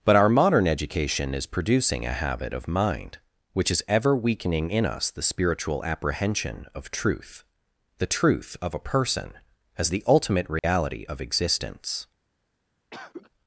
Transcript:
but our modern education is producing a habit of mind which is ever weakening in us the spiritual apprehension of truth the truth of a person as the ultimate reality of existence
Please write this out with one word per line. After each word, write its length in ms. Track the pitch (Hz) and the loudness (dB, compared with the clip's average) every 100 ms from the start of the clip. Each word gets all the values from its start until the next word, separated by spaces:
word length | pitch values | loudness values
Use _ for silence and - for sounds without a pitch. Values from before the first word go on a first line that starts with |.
but 120 | - | 6
our 140 | 104 104 | 6 8
modern 380 | 123 185 151 90 | 6 6 4 4
education 680 | 76 76 85 71 - 67 | 0 -2 -2 -2 -2 -2
is 100 | 69 | -4
producing 600 | - - 85 127 - 62 60 | -4 -4 2 2 2 -2 -2
a 60 | |
habit 400 | 65 73 64 - | -4 -4 -4 -6
of 140 | 62 - | -6 -2
mind 520 | 87 104 65 50 - _ _ _ | 0 0 -2 -10 -18 _ _ _
which 160 | 95 - | -2 0
is 140 | 87 | -2
ever 300 | - 107 131 | 2 2 4
weakening 560 | 135 117 110 90 82 80 | 2 0 -2 -2 0 0
in 140 | 107 | 0
us 260 | 95 60 - | 0 -2 -6
the 100 | - | -4
spiritual 640 | - - 90 80 - 73 | -4 0 0 0 -2 -4
apprehension 840 | 80 80 73 - 101 104 65 55 - | -4 -4 -4 -2 -2 -2 -4 -8 -12
of 160 | - - | -14 -10
truth 540 | - 110 - - - _ _ _ _ _ _ | -2 0 0 -6 -20 _ _ _ _ _ _
the 80 | |
truth 500 | - - 165 90 - - | -4 2 4 4 -2 -8
of 120 | 87 | -6
a 60 | 80 | -6
person 540 | - 135 127 - 95 - _ _ _ - | -2 -2 0 -4 -6 -16 _ _ _ -4
as 120 | 80 | -2
the 140 | 92 - | 0 4
ultimate 420 | 151 - 95 87 | 4 4 0 0
reality 560 | 78 85 87 73 57 - | -2 0 0 0 -6 -10
of 120 | 69 | -10
existence 840 | 67 - 87 - - - - - - _ _ _ _ _ _ _ _ - - - - _ | -4 -2 0 -2 -4 -10 -10 -10 -12 _ _ _ _ _ _ _ _ -18 -16 -18 -20 _